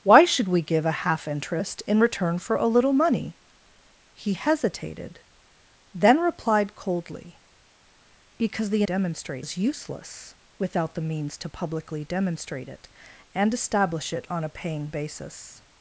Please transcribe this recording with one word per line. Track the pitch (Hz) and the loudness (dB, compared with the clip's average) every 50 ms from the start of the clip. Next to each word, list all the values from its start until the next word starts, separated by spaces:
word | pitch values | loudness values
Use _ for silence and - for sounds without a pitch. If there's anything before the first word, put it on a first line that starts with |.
| _ | _
Why | 190 208 269 349 | 12 10 10 10
should | 339 - - 220 | 8 2 0 0
we | 185 180 175 | 2 2 2
give | 156 - 165 160 151 | 2 2 0 2 2
a | 160 | 0
half | 156 - - 165 160 156 - | -2 0 0 -2 -2 -2 -2
interest | 156 147 147 143 - 165 160 - - - - - | -6 -6 -6 -4 -4 -4 -4 -4 -6 -8 -10 -2
in | - 214 214 | 0 4 4
return | 220 233 - - 190 170 170 175 | 4 2 2 -2 -2 -2 -2 -4
for | - - 226 | -2 -2 0
a | - - | 0 2
little | 233 226 240 240 277 269 | 4 4 4 4 4 2
money?" | 269 311 339 254 165 - 156 - _ _ _ _ _ _ _ _ _ _ _ _ _ _ _ _ | 4 4 2 2 0 -2 -8 -12 _ _ _ _ _ _ _ _ _ _ _ _ _ _ _ _
He | - - 208 190 | -8 -4 -4 -4
hesitated; | - - 302 320 302 - 196 - - - 160 156 165 - - 160 - _ _ _ _ _ _ _ _ _ _ _ _ _ _ - | -2 0 0 0 2 0 -2 -2 -4 -12 -12 -10 -12 -14 -14 -16 -20 _ _ _ _ _ _ _ _ _ _ _ _ _ _ -4
then | 180 175 233 254 320 | 4 6 6 6 6
replied | 349 349 - - - 233 214 208 208 202 - | 4 0 -2 -2 0 2 2 2 2 -2 -6
coldly: | - - 196 180 175 165 - - - - 175 - - _ _ _ _ _ _ _ _ _ _ _ _ _ _ _ _ _ _ _ | -10 -4 -4 -4 -4 -4 -8 -14 -14 -14 -18 -20 -20 _ _ _ _ _ _ _ _ _ _ _ _ _ _ _ _ _ _ _
"Because | _ 233 208 - - 220 202 | _ -4 -4 -2 -4 -2 0
the | 208 208 | 2 0
demonstrate | 208 202 180 196 190 175 160 - - - 143 127 | 2 2 0 0 0 -2 -4 -6 -8 -10 -8 -8
is | - - - 180 | -8 -8 -4 -2
useless | 190 262 302 - - - 139 - - - - - - - - _ _ _ _ _ | -2 -2 -2 -4 -10 -10 -12 -12 -12 -16 -18 -18 -18 -20 -20 _ _ _ _ _
without | 202 180 - 185 165 160 - | -6 -2 0 -2 -2 -2 -4
the | 170 | -6
means | 160 160 160 156 147 147 - - | -6 -4 -4 -4 -6 -6 -8 -10
to | - 160 | -12 -12
publicly | - - 180 156 156 160 - - 160 151 151 | -8 -8 -6 -6 -6 -8 -8 -8 -8 -8 -6
demonstrate | - 175 190 196 185 165 - - - 156 131 127 - | -4 -2 -2 -2 -2 -2 -6 -8 -10 -10 -10 -10 -12
it, | - - - - _ - - - - - - _ _ | -16 -18 -20 -20 _ -20 -20 -20 -20 -20 -20 _ _
and | 185 202 220 226 | 0 0 0 0
establish | 247 - - - 202 196 175 165 156 - - | -2 -2 0 2 2 2 2 0 -4 -4 -6
it | 165 127 - - | -6 -8 -6 -6
on | 180 170 156 | -6 -4 -4
a | 156 | -6
paying | - - - 170 160 151 147 147 | -8 -8 -6 -6 -6 -4 -6 -6
basis. | 151 151 147 151 - - - 156 - - - - - - - _ _ _ | -6 -6 -6 -6 -8 -12 -14 -14 -14 -16 -20 -20 -20 -20 -20 _ _ _